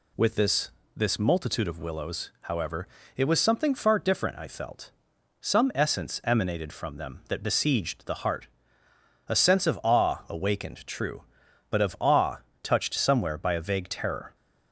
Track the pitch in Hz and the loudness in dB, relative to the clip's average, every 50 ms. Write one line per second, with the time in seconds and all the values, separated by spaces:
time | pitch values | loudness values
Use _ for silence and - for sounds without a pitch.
0 | _ _ _ - 113 110 - - 104 95 - - - - - _ _ _ _ - | _ _ _ 2 2 2 4 2 2 2 2 -2 -4 -6 -14 _ _ _ _ -2
1 | 107 104 - - 104 123 170 185 - - - - 107 87 82 82 82 82 80 78 | -2 -2 0 0 2 2 2 2 2 -2 -2 0 -2 -2 -2 -4 -6 -6 -4 -4
2 | 76 82 87 - - - _ _ - - 87 85 80 76 80 82 90 - - - | -6 -6 -6 -8 -10 -12 _ _ -6 -4 -2 -2 -2 -2 -4 -6 -8 -8 -16 -20
3 | - - _ - 135 139 165 156 - 233 233 233 - 294 262 - - 214 220 185 | -20 -14 _ -2 0 0 2 2 2 2 2 2 0 -2 -2 2 2 2 2 2
4 | - - 190 - - 90 - - 80 - - - 69 - - - - - _ _ | 2 0 0 0 -2 -4 -4 -6 -12 -12 -8 -10 -10 -10 -10 -16 -18 -20 _ _
5 | _ _ _ _ _ _ _ _ - - - 208 262 269 - 135 151 147 - - | _ _ _ _ _ _ _ _ -6 0 2 2 2 2 2 2 2 2 0 -4
6 | 80 - - - - 117 120 113 95 90 87 82 78 76 - - - 80 73 73 | -4 -6 -8 -6 0 2 2 2 2 0 -2 -4 -6 -8 -8 -8 -8 -8 -6 -6
7 | 78 71 67 85 - - 104 - 95 107 - - - 151 139 113 87 - - - | -8 -8 -10 -14 -6 -6 -4 -4 -2 -2 -2 0 2 2 2 2 0 -4 -8 -10
8 | - - 82 - - 110 90 - - _ _ _ _ _ _ _ _ _ _ _ | -6 -6 -6 -4 -2 -4 -4 -4 -8 _ _ _ _ _ _ _ _ _ _ _
9 | _ _ _ _ _ - 110 - - 175 185 190 - 170 117 - - 113 120 117 | _ _ _ _ _ -2 0 2 4 4 4 4 2 0 0 2 4 4 6 6
10 | 101 82 71 - - - 85 82 87 101 104 98 - 80 - - - - - - | 6 4 0 -2 -6 -8 -6 -2 0 0 0 0 -4 -10 -10 -12 -12 -12 -6 -4
11 | 113 78 55 - - _ _ _ _ _ _ _ _ _ - 101 104 92 - - | -4 -4 -6 -10 -14 _ _ _ _ _ _ _ _ _ 0 2 2 0 0 0
12 | - 135 151 135 92 73 - - _ _ _ _ - - 127 - - - - - | 2 4 4 4 4 2 -2 -8 _ _ _ _ 0 0 0 2 2 -2 -4 0
13 | - - 139 131 92 80 76 78 - 90 87 85 82 92 98 95 90 - - - | 2 2 4 4 2 0 -2 -2 0 0 0 0 0 -2 -2 -2 -2 -6 -8 -4
14 | - 98 73 - - - _ _ _ _ _ _ _ _ | -4 -4 -4 -4 -8 -14 _ _ _ _ _ _ _ _